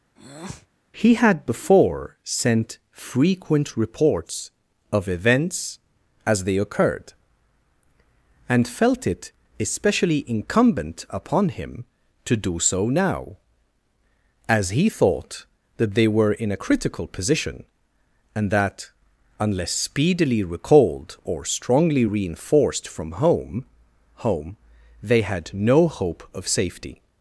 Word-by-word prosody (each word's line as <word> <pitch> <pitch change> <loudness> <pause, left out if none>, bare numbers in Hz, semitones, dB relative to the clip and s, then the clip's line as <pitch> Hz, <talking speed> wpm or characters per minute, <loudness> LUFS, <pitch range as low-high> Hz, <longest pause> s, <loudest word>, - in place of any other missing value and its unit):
He 235 +2 +6
had 220 -9 +3
before 155 +11 +3
sent 115 -2 -1
frequent 150 +2 -1
reports 115 +8 -1 0.4
of 100 -2 0
events 125 - 0 0.5
as 105 -4 +1
they 100 -2 0
occurred, 100 +1 -1 1.3
and 120 -1 +3
felt 235 - 0
it 445 - -5 0.3
especially 200 -8 +1
incumbent 115 - 0
upon - - -1
him 60 - -11 0.4
to 120 - 0
do 90 -5 -5
so 95 +3 +3
now, 160 - -1 1.1
as 105 -5 +2
he 155 - +2
thought 485 - -1 0.3
that 110 -4 -1
they 115 -1 +5
were 110 -1 +3
in 105 -1 -3
a - - -8
critical - - -2
position, - - -2 0.7
and 105 -2 -2
that, 100 -2 -1 0.5
unless 100 -5 -2
speedily 145 - +1
recalled 85 -2 +3
or - - -6
strongly 135 -1 +2
reinforced 100 -6 0
from 80 - -10
home - - 0 0.5
home, 80 +7 -4 0.4
they 120 -2 +3
had 95 -5 -6
no 130 - +4
hope 85 - -7
of - - -7
safety. - - -3
115 Hz, 110 wpm, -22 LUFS, 100-160 Hz, 1.3 s, He